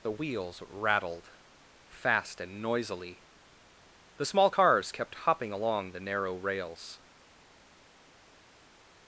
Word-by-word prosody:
The - - -2
wheels 105 - -6
rattled 100 -4 0 0.6
fast - - 0
and 95 +4 -10
noisily. 110 -6 -4 0.9
The 145 - -2
small 195 +3 +6
cars 190 -2 +6
kept - - -6
hopping 160 -10 +1
along 100 -2 -2
the 90 - -11
narrow 95 -1 -3
rails. 90 -3 -6
100 Hz, 100 wpm, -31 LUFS, 90-115 Hz, 0.9 s, small